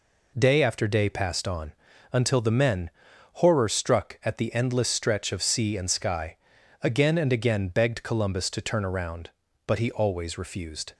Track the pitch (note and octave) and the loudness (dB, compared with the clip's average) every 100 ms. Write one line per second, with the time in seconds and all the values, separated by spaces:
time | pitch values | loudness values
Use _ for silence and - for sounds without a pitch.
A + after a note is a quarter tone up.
0 | _ _ _ A#2 B2+ D3 B2+ - A2 G#2+ | _ _ _ 2 4 6 4 2 0 2
1 | G2+ - F#2 - - E2+ D#2 _ _ - | 2 0 -4 -2 -4 -6 -8 _ _ -20
2 | - B2 B2 C3 A2+ A#2 C#3 F#2 E2+ _ | -4 0 2 2 2 2 2 0 -4 _
3 | - - - - F3 D#3 A2 - - A2+ | -20 -20 -20 2 4 6 2 0 2 2
4 | - - A2+ - A2+ A#2 B2+ B2 A#2 - | 0 -6 -6 -4 -2 0 0 0 0 -2
5 | - G#2 - F#2+ - - G#2+ G#2 F2+ - | -2 -2 -4 -4 -2 0 0 -2 -4 -2
6 | G#2 E2+ D#2+ - _ _ _ _ - A#2 | -2 -4 -6 -12 _ _ _ _ -2 2
7 | D3 E3 C#3+ B2 A#2 G#2+ F#2+ A2+ A#2 A2+ | 2 2 2 2 2 0 0 2 2 0
8 | - A2+ G2+ F#2 - - - A2+ F#2+ F#2 | -4 -2 0 -2 -4 -6 -4 -4 -2 -4
9 | E2+ E2+ E2 _ _ _ - G#2+ A2+ - | -6 -8 -14 _ _ _ -4 0 0 0
10 | G#2+ F2 E2+ - F2+ G2 E2 D#2 - | -2 -2 -8 -8 -8 -8 -10 -10 -12